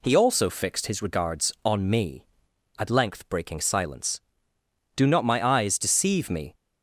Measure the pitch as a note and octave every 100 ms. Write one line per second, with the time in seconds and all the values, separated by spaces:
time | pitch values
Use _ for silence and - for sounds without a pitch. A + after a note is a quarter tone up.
0 | B2+ D3 B3 - F#2 - F#2+ - - G2+
1 | G2+ F#2 E2+ D#2+ - - G#2+ G#2 F#2+ A2+
2 | F2+ C2 _ _ _ _ _ - G#2+ B2
3 | A2+ - - F2+ E2 D#2 - G2 E2 B1
4 | - - _ _ _ _ _ _ _ -
5 | C3+ D#3+ A#2 A#2 B2 C3+ G#2 - - -
6 | G3 F#3+ - E2+ C#2+ _ _ _